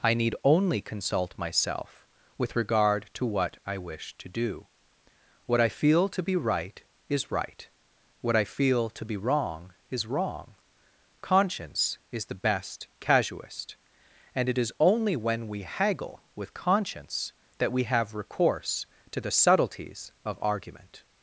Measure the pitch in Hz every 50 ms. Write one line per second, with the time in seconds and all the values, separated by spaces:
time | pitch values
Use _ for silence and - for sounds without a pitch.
0 | - 117 117 117 117 117 113 - - 135 156 180 196 185 139 104 - - 110 104
1 | - - 107 92 90 90 - - 87 82 - - - - 76 - - - - -
2 | _ _ _ _ _ _ _ - 113 - - 120 110 101 117 107 107 104 104 104
3 | - - _ - 127 117 104 98 90 85 - - _ 98 101 95 90 85 80 78
4 | - - - - - 95 90 117 120 113 87 76 - _ _ _ _ _ _ _
5 | _ _ _ _ _ _ _ _ _ - 120 117 117 113 - - - 147 156 165
6 | 185 196 - - 170 190 185 180 127 113 98 85 85 95 - - _ _ _ _
7 | _ _ 143 139 - - 104 87 - - - - - - _ _ _ _ _ _
8 | _ _ _ _ - 120 117 110 104 - - - 139 135 127 120 113 113 _ -
9 | 117 107 110 98 101 120 143 151 123 90 80 80 87 92 - _ _ _ 135 117
10 | 110 107 123 160 190 151 85 76 80 95 - _ _ _ _ _ _ _ _ _
11 | _ _ _ _ - - 190 190 202 180 - - 90 76 - - - - - -
12 | _ _ - 113 - _ - 92 - 110 101 95 101 - - - - _ _ _
13 | - - 143 131 113 - 98 - - - - - - - - _ _ _ _ _
14 | _ _ _ - - - _ 131 123 123 120 123 120 110 - _ 151 175 214 233
15 | 220 214 170 120 107 113 113 117 117 107 104 104 92 - - - 190 214 185 123
16 | - - - - _ _ _ - 98 - _ - - 180 190 214 202 - - 76
17 | 73 - - - - - _ _ _ _ _ _ 123 104 120 127 123 107 131 117
18 | 113 107 107 104 101 _ - - 180 156 98 78 - - - - - _ _ _
19 | _ _ - - 107 107 - - - 175 185 170 131 107 - - 82 85 85 -
20 | - - _ _ _ 110 98 - - 107 104 101 - - - - 95 - - -
21 | _ _ _ _